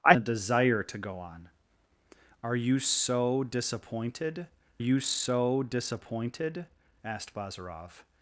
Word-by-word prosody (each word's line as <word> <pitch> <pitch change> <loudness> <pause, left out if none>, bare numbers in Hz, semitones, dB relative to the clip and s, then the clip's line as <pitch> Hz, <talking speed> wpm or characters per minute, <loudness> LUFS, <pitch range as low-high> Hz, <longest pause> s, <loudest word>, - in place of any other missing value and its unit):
I - - +12
the - - +9
desire 115 +1 +3
to 110 - -10
go 100 -2 -8
on." 85 -1 -14 0.9
"Are 115 +1 -1
you 125 +3 +2
so 125 0 +3
disappointed 125 +6 -4 0.3
you 130 +3 +2
so 125 -1 +2
disappointed?" 125 +6 -5 0.4
asked 110 -1 -7
Bazarov. 90 -4 -11
120 Hz, 110 wpm, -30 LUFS, 105-125 Hz, 0.9 s, I